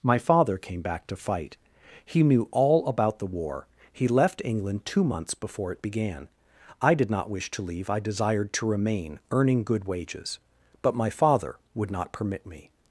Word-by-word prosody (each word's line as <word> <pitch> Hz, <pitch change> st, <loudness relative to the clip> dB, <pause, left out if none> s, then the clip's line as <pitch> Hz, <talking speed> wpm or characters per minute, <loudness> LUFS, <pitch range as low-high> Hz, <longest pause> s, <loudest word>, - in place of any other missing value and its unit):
"My 120 Hz, -2 st, +5 dB
father 165 Hz, -, +5 dB
came 90 Hz, -2 st, -9 dB
back -, -, -5 dB
to -, -, -7 dB
fight. -, -, -5 dB, 0.5 s
He 165 Hz, -, +3 dB
knew 125 Hz, -7 st, +5 dB
all 150 Hz, +5 st, +5 dB
about 110 Hz, -4 st, +1 dB
the 100 Hz, -, -4 dB
war; 85 Hz, -4 st, -7 dB, 0.3 s
he 125 Hz, -, +1 dB
left 140 Hz, +10 st, +4 dB
England 105 Hz, -4 st, -3 dB
two 200 Hz, -, +2 dB
months 80 Hz, -, -2 dB
before -, -, -7 dB
it -, -, -11 dB
began. 105 Hz, -7 st, -5 dB, 0.5 s
I 160 Hz, -, +7 dB
did 130 Hz, -7 st, +1 dB
not 105 Hz, 0 st, -2 dB
wish 95 Hz, -2 st, -5 dB
to -, -, -5 dB
leave. 90 Hz, 0 st, -7 dB
I 100 Hz, +1 st, 0 dB
desired 105 Hz, -1 st, -1 dB
to 115 Hz, -, 0 dB
remain, 100 Hz, -8 st, -1 dB
earning 130 Hz, -2 st, +4 dB
good 110 Hz, -3 st, -1 dB
wages. 90 Hz, -4 st, -6 dB, 0.4 s
But -, -, +2 dB
my -, -, 0 dB
father -, -, +3 dB, 0.2 s
would 105 Hz, -1 st, -3 dB
not 90 Hz, -2 st, -5 dB
permit 100 Hz, -2 st, -5 dB
me." 75 Hz, -5 st, -18 dB
105 Hz, 185 wpm, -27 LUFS, 95-125 Hz, 0.5 s, I